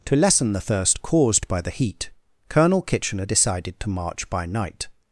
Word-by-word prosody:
To 140 - +1
lessen 140 - +4
the 95 - -4
thirst 95 -3 +1
caused 135 - +2
by 90 -2 -3
the - - -7
heat - - -5 0.4
Colonel 175 +4 +3
Kitchener 105 - -4
decided 90 -3 +1
to 105 - -7
march 90 -3 -6
by 90 -3 -4
night. 100 -1 -6
100 Hz, 175 wpm, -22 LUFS, 90-140 Hz, 0.4 s, lessen